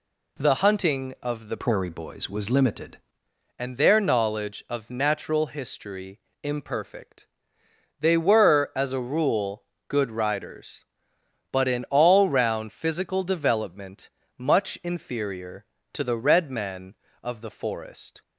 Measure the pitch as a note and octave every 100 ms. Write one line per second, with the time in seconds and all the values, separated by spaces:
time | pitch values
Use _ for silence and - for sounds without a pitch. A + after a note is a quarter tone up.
0 | _ _ _ - C#3+ C3 G3+ G#3+ F3 C3+
1 | C3 - B2 A#2 A2 A2 - G#2 F#2 E2
2 | D#2 D#2+ - G#2 G2+ C3 B2+ - D2+ -
3 | _ _ _ _ _ - B2+ B2 D#3 G#3+
4 | G3 B2 A2 G#2+ G#2 - - A#2+ A2 B2
5 | D3 D3+ - D#3 D3 D3+ B2+ - G#2 F#2+
6 | F#2+ G2 _ _ C#3+ D3 - A#2 G#2 F2
7 | - - - _ _ _ _ _ _ _
8 | D#3 E3+ E3 A3 G3 D3 C#3+ C3+ C3+ C3
9 | B2 D3+ D3+ A2 G2+ G#2 _ _ _ C#3+
10 | C3 A2 G#2+ G2+ F2 - - - _ _
11 | _ _ _ _ _ C3 C3 B2 B2+ C#3
12 | E3 G3 F#3+ C3+ A#2 A2 A2 - D#3+ D#3
13 | F#3 F#3+ F3+ F3+ C#3+ A2 G#2 F#2+ G2 G2
14 | - _ _ - B2+ F3 F#3+ - F3 F3
15 | - A#2+ G#2 F#2 F2+ F#2 _ _ _ -
16 | B2 A#2 B2+ E3+ D3+ B2 G2 F#2 F#2 -
17 | _ _ - A2+ A2 - A2 F2+ D#2+ -
18 | - - _